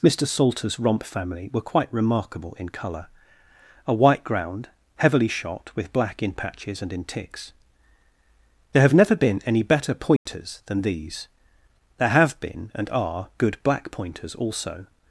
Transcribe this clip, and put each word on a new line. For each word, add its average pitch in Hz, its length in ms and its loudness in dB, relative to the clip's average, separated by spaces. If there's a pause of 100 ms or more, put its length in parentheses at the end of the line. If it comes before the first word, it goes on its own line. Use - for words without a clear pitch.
Mister 151 220 4
Salter's 120 540 0
Romp 113 240 2
family 90 500 -8
were 113 80 0
quite - 300 -2
remarkable 110 640 -2
in 87 120 -8
colour 82 380 -10 (800)
a 135 60 2
white 139 300 6
ground, 98 460 -6 (280)
heavily 120 300 4
shot - 480 -8
with - 180 -6
black 117 300 0
in 101 80 -2
patches - 520 -8
and 90 100 -8
in 90 100 -6
ticks. - 480 -12 (1200)
There 135 80 6
have 135 120 6
never 180 220 6
been 113 280 2
any 113 200 2
better 139 320 0
Pointers - 720 -2
than 98 160 -2
these. 80 440 -6 (720)
There 117 120 2
have 143 300 4
been, 92 360 -10
and 104 160 -6
are, 92 380 -4 (100)
good 107 240 2
black - 260 -2
Pointers 87 460 -10
also. 92 500 -6 (240)